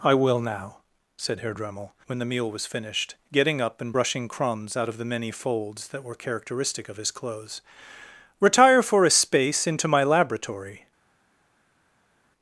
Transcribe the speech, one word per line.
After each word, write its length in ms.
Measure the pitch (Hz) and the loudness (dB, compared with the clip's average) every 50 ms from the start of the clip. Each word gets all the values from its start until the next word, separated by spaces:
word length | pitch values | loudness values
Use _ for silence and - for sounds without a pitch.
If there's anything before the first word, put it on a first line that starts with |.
| - | 4
"I 120 | 147 139 | 4 4
will 240 | 135 131 131 120 120 | 6 4 2 2 0
now," 380 | 117 117 107 98 98 - - - _ _ _ _ _ _ _ | 0 -4 -6 -6 -8 -12 -16 -20 _ _ _ _ _ _ _
said 260 | - - - 117 95 | -10 -6 -6 -6 -6
Herr 120 | - 110 | -6 -8
Dremmel 400 | 107 107 107 104 101 101 101 98 _ _ _ | -8 -8 -10 -10 -10 -12 -14 -16 _ _ _
when 140 | - 127 123 | -8 -6 -6
the 60 | 120 | -4
meal 240 | 120 123 123 120 110 | -4 -2 -4 -4 -4
was 160 | 104 104 - | -6 -8 -10
finished, 500 | - - 120 107 107 101 - - - - _ _ _ 143 | -8 -8 -8 -8 -6 -6 -6 -6 -8 -12 _ _ _ 2
getting 260 | 139 139 160 151 135 | 4 4 4 2 0
up 220 | 120 113 - - | -2 -4 -4 -6
and 100 | 127 117 | -10 -2
brushing 380 | 113 127 120 - - 135 120 | 0 0 0 0 -2 -6 -6
crumbs 480 | 110 - - 143 123 113 107 107 107 - | -8 -4 -2 -2 -2 -2 -4 -8 -6 -4
out 120 | 127 117 | -4 -4
of 100 | 113 110 | -4 -4
the 60 | 110 117 | -8 -6
many 280 | 120 120 117 117 113 | -4 -4 -4 -4 -6
folds 560 | 107 - - 135 120 113 107 104 107 107 - | -8 -6 -4 -4 -2 -2 -4 -8 -10 -14 -14
that 160 | - - 135 135 | -12 -12 -12 -10
were 100 | 120 117 | -12 -14
characteristic 720 | _ - 131 113 110 - - 123 127 139 - - - 107 | _ -6 -6 -6 -6 -6 -8 -6 -4 -4 -4 -6 -8 -12
of 100 | - 104 | -12 -14
his 120 | 104 107 - | -8 -8 -8
clothes, 520 | - - - 123 110 107 110 107 - - _ _ - - - - - - - - - - - _ _ _ | -8 -8 -10 -10 -10 -10 -12 -14 -16 -16 _ _ -20 -20 -20 -20 -20 -20 -20 -20 -20 -20 -20 _ _ _
"retire 440 | 196 190 - 247 254 262 262 254 226 | 2 4 8 8 8 8 8 6 4
for 220 | - 220 202 180 | 4 4 6 6
a 40 | 156 | 6
space 560 | - - - - - 143 131 143 147 - - | 6 4 2 4 2 2 2 2 0 -2 -2
into 220 | 170 160 147 - | -2 -2 -2 0
my 160 | 160 147 143 139 | 2 2 4 4
laboratory." 800 | 139 156 175 170 120 113 110 - - 107 98 95 98 104 - _ _ _ _ _ _ _ _ _ _ _ _ _ _ _ _ _ _ _ _ _ _ _ _ _ _ _ _ _ _ _ _ | 4 4 2 2 2 -2 -6 -6 -8 -10 -10 -10 -14 -16 -18 _ _ _ _ _ _ _ _ _ _ _ _ _ _ _ _ _ _ _ _ _ _ _ _ _ _ _ _ _ _ _ _